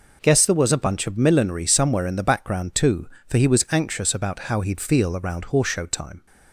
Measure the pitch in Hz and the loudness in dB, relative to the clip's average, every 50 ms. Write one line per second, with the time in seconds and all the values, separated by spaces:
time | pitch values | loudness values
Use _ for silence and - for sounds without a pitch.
0 | _ _ _ _ - 151 151 - - - 185 156 135 110 151 135 - 95 98 92 | _ _ _ _ 2 4 4 4 4 2 4 2 4 2 2 0 0 -2 -2 -2
1 | - 107 98 110 127 151 170 147 113 95 87 85 85 - - - 139 143 127 95 | -6 -6 -2 2 2 4 4 4 2 0 -2 -4 0 0 2 2 2 2 0 0
2 | 90 90 92 98 95 - - - _ - 104 92 90 90 - - - 143 101 82 | -2 -2 -4 -2 0 0 -2 -2 _ -6 -4 -4 -4 -4 -2 2 2 2 2 0
3 | 78 - - - _ - - 117 127 139 127 120 - - 160 160 156 - - - | -6 -14 -18 -20 _ -2 2 2 4 4 4 2 2 0 0 -2 -2 -2 -6 -6
4 | 101 - - 98 101 98 90 - - - 120 107 95 101 98 - - - 156 135 | -4 -4 -4 -4 -4 -6 -6 -8 -6 -4 -4 -2 -2 -2 -4 -6 -2 0 2 2
5 | 101 85 85 92 92 92 85 87 - - - 139 127 - - - 85 85 - - | 2 0 -2 -4 -6 -6 -6 -6 -6 -2 -2 0 0 0 -4 -6 -6 -6 -6 -8
6 | 76 73 76 90 _ _ _ _ _ _ | -8 -14 -16 -20 _ _ _ _ _ _